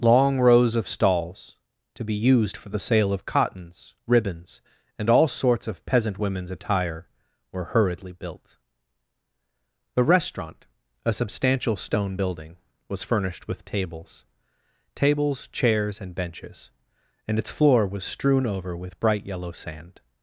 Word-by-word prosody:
Long 130 +3 +5
rows 120 -1 +6
of 115 - -1
stalls, 90 -3 -1 0.4
to - - -8
be 110 -1 -3
used 115 -2 +3
for - - -16
the 105 - -3
sale 105 -2 +2
of 95 - -6
cottons, 85 -2 -2
ribbons, 100 -8 0 0.4
and 110 +2 +1
all 160 - +7
sorts 125 -5 0
of 110 -5 -7
peasant 110 -6 +1
women's 95 -4 -3
attire, 90 -3 -3 0.4
were 90 -2 -5
hurriedly 95 -3 0
built. 90 - -13 1.4
The 125 - +3
restaurant, 130 - +1 0.4
a - - +2
substantial 130 -4 0
stone 95 0 -3
building, 90 -3 -5 0.3
was 95 -1 -4
furnished 95 -4 -2
with - - -6
tables 85 -5 -7 0.7
tables, 145 -1 +1
chairs 105 -3 0
and 90 -2 -10
benches, 90 -2 -8 0.6
and 110 0 -1
its 110 - -2
floor 130 -8 +5
was 95 0 -5
strewn 135 -2 +1
over 95 -4 -4
with 90 0 -11
bright 110 -3 +1
yellow 90 -3 -6
sand. 85 +1 -11
100 Hz, 140 wpm, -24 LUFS, 90-120 Hz, 1.4 s, all